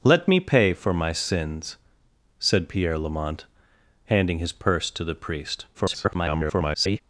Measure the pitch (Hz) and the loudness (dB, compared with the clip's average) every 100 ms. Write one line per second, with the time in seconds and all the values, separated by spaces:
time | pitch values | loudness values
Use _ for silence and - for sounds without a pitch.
0 | 123 170 - 185 180 135 101 87 101 87 | 6 4 4 2 4 4 4 2 -2 0
1 | 82 82 - 90 78 78 - - _ _ | -2 -4 -2 -2 -2 -8 -10 -16 _ _
2 | _ _ _ _ - 101 82 95 87 80 | _ _ _ _ 0 0 0 -4 -2 -2
3 | 78 78 76 78 - _ _ _ _ _ | -4 -4 -4 -6 -14 _ _ _ _ _
4 | - 104 92 82 85 - 104 85 - - | 0 2 2 0 -4 -2 0 0 -2 -6
5 | 82 78 - 78 73 - - - 95 - | -8 -8 -8 -8 -8 -12 -12 -4 -4 -2
6 | - 90 85 78 78 90 76 76 95 104 | -2 -2 -2 -2 0 0 -2 -2 -2 -2